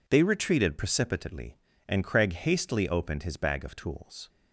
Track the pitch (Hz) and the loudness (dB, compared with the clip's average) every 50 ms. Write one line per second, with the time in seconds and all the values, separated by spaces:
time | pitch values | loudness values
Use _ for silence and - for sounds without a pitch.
0 | _ _ 131 147 165 196 214 208 - - 180 139 101 82 73 - - 98 - - | _ _ 6 6 6 4 2 -2 2 2 4 4 4 2 0 -2 -6 -4 0 -2
1 | 123 - 98 - - - 92 87 57 58 - _ _ _ _ _ _ - 101 98 | 0 0 -2 -6 -6 -10 -10 -10 -12 -14 -16 _ _ _ _ _ _ -2 -2 -2
2 | 92 - - 117 107 98 87 - - 156 180 170 - - 123 110 95 - 87 87 | -2 2 4 4 4 4 0 -4 -2 0 0 0 -2 -2 -2 -2 0 0 0 -2
3 | 80 - 76 73 - 87 71 - - 76 71 69 69 - - - - 85 71 - | -2 -2 -6 -6 -6 -8 -6 -4 -2 -2 -2 -4 -6 -12 -14 -10 -10 -10 -10 -10
4 | - _ - - - _ _ _ _ _ | -16 _ -18 -18 -18 _ _ _ _ _